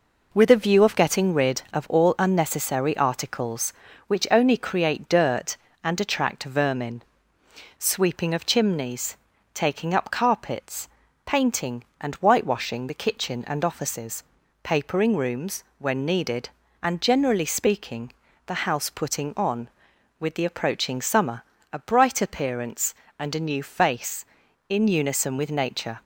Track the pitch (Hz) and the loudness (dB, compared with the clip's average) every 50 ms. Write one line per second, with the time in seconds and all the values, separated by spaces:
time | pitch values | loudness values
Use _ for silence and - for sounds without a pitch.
0 | _ _ _ _ _ _ _ 196 220 - 247 214 - 202 202 196 208 220 - - | _ _ _ _ _ _ _ 4 8 8 8 6 6 4 6 6 6 6 6 2
1 | 175 - - 190 190 190 170 147 131 131 131 - - - - 151 - - - 160 | 2 2 2 0 0 2 2 2 2 2 0 -2 -8 -6 -6 -6 -4 0 2 4
2 | 165 180 - - 190 185 190 175 156 - - 151 - - 143 131 131 156 151 - | 4 4 4 2 0 2 2 2 0 0 -2 -6 -4 -2 -2 0 0 -2 0 2
3 | 143 127 123 - - - - - 123 117 113 117 - - - _ - - - - | 0 0 0 -4 -8 -10 -6 -6 -6 -6 -4 -6 -6 -8 -8 _ -20 -20 -20 -20
4 | _ _ 202 202 - - 220 226 247 254 240 - - - - 185 170 156 147 - | _ _ -2 -2 2 4 6 6 6 6 4 2 0 -4 -2 0 0 0 0 -2
5 | - _ 170 175 165 135 123 - - - - _ _ _ _ _ - 165 170 180 | -2 _ 4 4 4 4 2 0 -4 -8 -12 _ _ _ _ _ -4 -4 -2 -2
6 | 202 - - - 143 - - _ - 143 127 147 143 139 131 127 123 117 120 117 | -2 -4 -2 -2 -2 -2 -2 _ -12 -4 0 0 0 0 0 -2 -4 -6 -8 -12
7 | - _ _ _ _ _ _ _ _ _ _ - - - _ _ - - - - | -14 _ _ _ _ _ _ _ _ _ _ -20 -20 -20 _ _ -4 -2 0 2
8 | 190 175 - - 175 165 165 170 - - - 240 220 208 180 151 131 123 123 120 | 0 0 0 -2 -2 -2 -2 -2 -2 2 2 4 4 2 0 -2 -4 -6 -6 -6
9 | - - - _ _ _ _ _ _ _ _ - 170 151 135 - - 165 180 - | -8 -8 -8 _ _ _ _ _ _ _ _ -2 -2 -2 -2 -2 -4 0 0 0
10 | - - - - 233 247 226 - - - - - _ - - - - _ _ _ | 0 0 -2 2 2 2 2 2 -2 -8 -8 -8 _ -12 -14 -14 -14 _ _ _
11 | _ _ _ _ _ - - 277 269 247 - - - 127 120 120 - _ _ _ | _ _ _ _ _ -2 0 2 2 2 0 -2 -6 -6 -8 -10 -14 _ _ _
12 | - 143 139 - - 202 240 - - - 123 110 - - 120 120 127 131 147 - | -8 -8 -6 2 4 4 4 4 4 0 -2 -2 -2 -6 -6 -6 -6 -8 -10 -4
13 | - 220 - - - - 127 123 117 - 143 147 165 170 - - 151 - - 123 | -4 -4 -4 -4 -8 -6 -6 -8 -6 -4 -2 -2 -2 -2 -2 -4 -6 -6 -6 -8
14 | 113 113 - - _ _ _ _ _ _ _ _ _ - 165 147 - - - 185 | -10 -10 -12 -12 _ _ _ _ _ _ _ _ _ 0 0 0 0 0 0 2
15 | 214 233 220 160 131 123 120 123 160 196 - - _ _ _ _ 139 139 131 131 | 2 2 2 2 0 -2 -2 -4 -6 -8 -8 -10 _ _ _ _ -4 -2 -2 -2
16 | 135 151 185 185 160 - 120 123 - - _ _ _ _ _ _ - 175 175 165 | 0 0 0 0 0 -2 -4 -4 -6 -10 _ _ _ _ _ _ -4 -4 -4 0
17 | - 240 247 269 277 262 226 190 160 - - - - 208 208 - - - 120 113 | 2 2 2 4 4 2 2 0 0 -4 -4 0 0 0 0 0 -6 -12 -10 -10
18 | 117 123 - _ _ _ _ _ _ - 123 - - 185 160 147 - - _ - | -10 -12 -16 _ _ _ _ _ _ -8 -6 -4 -2 -2 -2 -2 -2 -6 _ -6
19 | 156 143 - - 143 147 - - 202 156 120 120 117 - _ _ _ _ _ _ | -4 -4 -4 -4 -4 -6 -4 -2 -2 -2 -2 -4 -8 -12 _ _ _ _ _ _
20 | _ _ _ _ 160 160 - - 170 170 _ - - 147 127 - - - 127 127 | _ _ _ _ -6 -6 -2 -2 -4 -4 _ -2 -2 -2 -2 -2 -4 -4 -4 -4
21 | - - - 220 185 123 117 113 _ _ _ _ _ _ - 147 _ - 220 247 | -4 2 2 2 2 2 -4 -8 _ _ _ _ _ _ -14 -12 _ 0 4 4
22 | 262 254 - - 202 - - - 151 127 123 120 120 117 113 - - - - _ | 4 4 2 -2 -4 -4 -2 -4 -4 -4 -2 -4 -6 -8 -6 -6 -6 -6 -6 _
23 | _ _ _ - 147 147 143 160 160 156 143 139 139 - - - 185 156 123 120 | _ _ _ -8 -8 -6 -4 -4 -2 -2 -2 -4 -4 -8 0 0 0 0 0 -4
24 | - - - - - _ _ _ _ _ _ _ _ _ 196 208 220 214 185 156 | -8 -10 -10 -10 -14 _ _ _ _ _ _ _ _ _ 0 2 2 4 2 2
25 | 143 139 139 - - 139 131 131 147 147 151 143 131 120 - - - 117 113 - | 2 0 -2 -2 -2 -2 -2 -2 -4 -2 -2 -2 -2 -2 -4 -6 -8 -8 -10 -10
26 | _ | _